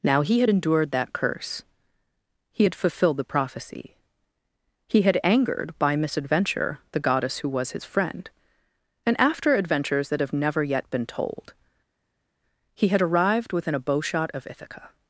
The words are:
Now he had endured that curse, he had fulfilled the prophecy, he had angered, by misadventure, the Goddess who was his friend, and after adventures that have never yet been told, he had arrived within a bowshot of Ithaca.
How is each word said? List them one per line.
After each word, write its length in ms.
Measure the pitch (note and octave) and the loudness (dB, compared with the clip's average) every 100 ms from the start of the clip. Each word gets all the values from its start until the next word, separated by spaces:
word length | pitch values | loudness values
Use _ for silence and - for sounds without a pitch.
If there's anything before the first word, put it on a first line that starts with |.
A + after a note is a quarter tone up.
Now 180 | D3 C#3 | 4 2
he 180 | D3 A#3+ | 2 2
had 120 | B3 | 4
endured 440 | G3 D#3+ D#3+ D#3 | 2 2 0 2
that 200 | C3 B2 | -2 -4
curse, 520 | - B2+ - - - - _ _ _ _ _ _ _ _ | -4 -4 -4 -12 -14 -16 _ _ _ _ _ _ _ _
he 120 | - | 0
had 120 | G#3 | 0
fulfilled 420 | - F3 - F3 C#3 | 2 -2 2 2 2
the 80 | |
prophecy, 720 | C3 D3 C3 A#2 - - - _ _ _ _ _ _ _ _ _ _ | -2 -2 -2 -8 -12 -14 -16 _ _ _ _ _ _ _ _ _ _
he 140 | A3 | 4
had 180 | F#3+ F3+ | 4 4
angered, 500 | E3+ A#3+ B3 - - - | 4 4 2 -2 -6 0
by 160 | D3 D3 | 0 2
misadventure, 840 | D3+ - C#3 D#3+ G3 - - D3 _ | 0 -4 0 0 2 -2 -4 -4 _
the 80 | D#3 | -2
Goddess 380 | C#3 C3 C3 - | 0 0 -2 -4
who 120 | C#3 | -4
was 220 | C3+ B2+ | -4 -4
his 140 | - - | -8 -4
friend, 440 | - F3+ - - _ _ _ _ _ _ _ - | -2 -2 -6 -14 _ _ _ _ _ _ _ -2
and 140 | A#3+ | 2
after 360 | C4+ D#4+ D4+ B3 | 2 2 2 2
adventures 540 | E3+ D3 C#3+ C#3 C#3+ | 0 -2 0 -2 -2
that 100 | C#3+ | -2
have 140 | C#3 | -2
never 300 | C#3+ D3 D#3 | 0 0 -2
yet 260 | D3 C3+ - | -2 -2 -2
been 160 | B2 A#2 | -4 -4
told, 480 | - - - - _ _ _ _ _ _ _ _ _ _ _ _ | -4 -6 -6 -16 _ _ _ _ _ _ _ _ _ _ _ _
he 140 | - G3+ | 0 2
had 140 | G3 | 2
arrived 500 | F3 E3+ F#3 A3+ A3+ | 2 2 2 0 -2
within 240 | F3 E3 | -4 -2
a 40 | C#3+ | -4
bowshot 520 | B2+ C#3+ D#3 E3 D#3+ | -2 -2 -2 -4 -4
of 140 | C3+ - | -6 -12
Ithaca. 440 | - - - - _ | -16 -16 -18 -20 _